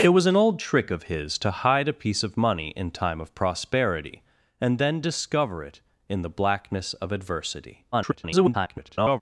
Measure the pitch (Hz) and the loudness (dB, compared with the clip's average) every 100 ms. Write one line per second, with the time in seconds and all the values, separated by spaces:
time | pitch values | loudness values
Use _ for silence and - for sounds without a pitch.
0 | 175 185 180 190 220 175 - 139 - 87 | 8 6 6 6 4 2 0 0 2 -6
1 | - 82 73 - 104 - 127 139 143 - | -4 -6 -4 -2 -2 0 2 2 0 -2
2 | 110 101 107 - 117 90 78 - 90 - | -2 -2 -2 0 0 0 -6 -6 -8 -4
3 | 90 80 78 - 92 85 - 131 117 82 | -4 -4 -10 -2 -2 -2 -2 0 0 -2
4 | 71 - _ _ _ _ 123 123 143 160 | -6 -16 _ _ _ _ 0 2 0 0
5 | 165 - - 151 135 85 71 - _ _ | -4 -6 -2 -2 -2 -4 -10 -16 _ _
6 | _ 101 85 80 98 101 - 98 92 - | _ -4 -4 0 0 0 -2 -6 -6 -8
7 | 95 101 92 82 - - 65 - _ 120 | -6 -6 -4 -6 -6 -10 -14 -20 _ -4
8 | - - - 170 180 113 92 - - - | -2 -4 0 4 4 2 -4 -6 -12 -2
9 | 107 135 | 0 2